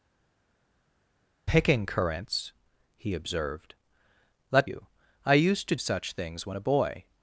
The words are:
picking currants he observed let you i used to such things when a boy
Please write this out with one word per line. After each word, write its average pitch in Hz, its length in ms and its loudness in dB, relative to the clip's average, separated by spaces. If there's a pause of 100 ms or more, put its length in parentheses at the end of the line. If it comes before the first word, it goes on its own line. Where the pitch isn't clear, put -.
(1500)
picking 143 380 4
currants 87 640 -4 (420)
he 101 200 -4
observed 78 580 -6 (760)
let 135 180 4
you - 180 -12 (400)
i 139 80 4
used 175 360 4
to 170 80 2
such - 360 -4
things 85 340 -8
when 95 100 -6
a 98 60 -6
boy 113 420 0 (200)